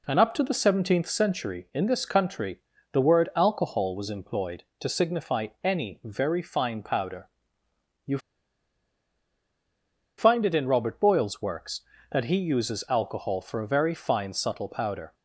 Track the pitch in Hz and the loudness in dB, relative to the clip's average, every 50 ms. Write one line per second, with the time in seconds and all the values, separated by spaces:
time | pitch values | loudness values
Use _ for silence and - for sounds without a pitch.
0 | _ - 135 165 220 226 - - 269 - 226 - - 214 190 196 185 - 185 175 | _ 2 4 4 4 4 4 -2 -2 -2 -2 2 2 4 4 4 2 2 2 2
1 | 165 - - - 214 202 185 - - 104 92 87 - _ _ 131 185 220 254 - | 2 -2 0 0 0 0 0 -4 -4 -6 -6 -6 -10 _ _ -2 0 0 0 -2
2 | - - - 196 190 180 - - 107 95 90 _ _ _ _ _ _ _ - 139 | -2 2 2 2 2 2 -4 -4 -4 -6 -6 _ _ _ _ _ _ _ 0 4
3 | 127 147 170 165 165 165 - 170 180 208 214 - 175 - - 110 95 92 92 98 | 6 6 6 6 4 2 2 2 2 2 2 0 -4 -2 -2 -2 -2 -2 -4 -6
4 | 101 101 104 98 92 - - 104 95 87 87 85 _ _ _ _ - 131 - - | -6 -6 -6 -8 -8 -6 -4 -4 -2 -4 -6 -10 _ _ _ _ -6 -6 -2 -2
5 | 175 160 175 165 - - 131 113 110 107 _ _ - 185 196 170 - 101 - _ | -2 -2 -2 -6 -4 -2 -2 -2 -2 -6 _ _ -2 -2 -2 0 -4 -6 -8 _
6 | - 113 104 - 131 151 170 180 170 - - 156 131 120 113 110 98 - 120 110 | -14 -10 -4 -2 0 0 0 -2 -4 -2 -2 0 0 0 -2 -6 -4 -2 -2 -2
7 | 95 92 90 90 - _ _ _ _ _ _ _ _ _ _ _ _ _ _ _ | -2 -4 -8 -12 -14 _ _ _ _ _ _ _ _ _ _ _ _ _ _ _
8 | _ - 139 139 - _ _ _ _ _ _ _ _ _ _ _ _ _ _ _ | _ -4 -4 -4 -6 _ _ _ _ _ _ _ _ _ _ _ _ _ _ _
9 | _ _ _ _ _ _ _ _ _ _ _ _ _ _ _ _ _ _ _ _ | _ _ _ _ _ _ _ _ _ _ _ _ _ _ _ _ _ _ _ _
10 | _ _ _ - - 220 240 240 214 190 160 156 135 127 135 123 107 110 - _ | _ _ _ 4 6 6 6 6 2 2 2 0 2 2 2 2 2 -2 -2 _
11 | - 208 196 156 113 101 - - - 98 85 80 - - - - _ _ - - | 4 4 4 4 0 -2 -4 -6 -6 -6 -6 -6 -10 -12 -14 -14 _ _ -20 -20
12 | - _ - 139 117 117 175 196 185 165 143 123 113 - 113 101 - - 131 117 | -16 _ -4 -4 -2 0 -2 -2 0 0 0 0 0 -2 -6 -8 -4 -2 0 0
13 | 101 - - 104 - 110 98 92 - - - 113 107 104 139 143 156 165 170 - | 0 -2 -6 -6 -4 -4 -4 -4 -4 -6 -6 -6 -2 0 0 0 2 0 -2 -4
14 | - - 123 104 101 98 92 - - 117 104 - 101 98 - - 117 104 98 92 | -2 0 0 0 0 -4 -6 -4 -4 -4 -4 -4 -10 -8 -4 -4 -4 -4 -4 -6
15 | 80 - _ _ | -10 -14 _ _